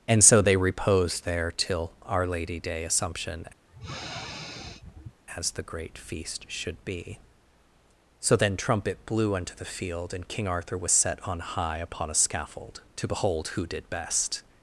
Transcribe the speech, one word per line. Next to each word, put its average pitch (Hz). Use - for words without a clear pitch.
And 110
so 110
they 98
reposed 92
there 85
till 82
our 92
Lady 85
Day, 82
Assumption, 85
as 82
the -
great -
feast -
should -
be. 92
So -
then 101
trumpet 101
blew 110
unto 87
the -
field, 87
and 90
King 104
Arthur 87
was 90
set -
on 87
high 82
upon 82
a 80
scaffold -
to -
behold 95
who 92
did 80
best. -